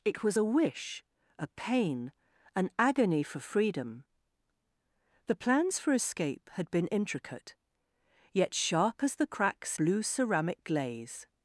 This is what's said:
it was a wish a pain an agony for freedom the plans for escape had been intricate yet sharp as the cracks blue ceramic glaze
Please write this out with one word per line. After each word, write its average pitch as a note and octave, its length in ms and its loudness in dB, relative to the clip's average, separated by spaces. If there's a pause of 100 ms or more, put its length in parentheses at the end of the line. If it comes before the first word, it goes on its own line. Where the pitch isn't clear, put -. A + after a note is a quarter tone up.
it - 200 0
was G#3 160 2
a G#3+ 80 4
wish - 580 0 (340)
a D#3 80 -4 (120)
pain D#3 560 0 (420)
an F#3 140 0 (100)
agony A3+ 420 4
for D3 180 -6
freedom C#3 680 -2 (1200)
the A3+ 100 0
plans D4+ 420 2
for - 140 0
escape - 640 -2
had F3 180 -4
been F3 160 2
intricate - 680 -6 (800)
yet F#3 220 2
sharp F#3+ 500 0
as C#4 120 0
the D4+ 120 0
cracks - 500 -2
blue F#3 260 2
ceramic G3+ 640 -2
glaze B2 600 -4 (180)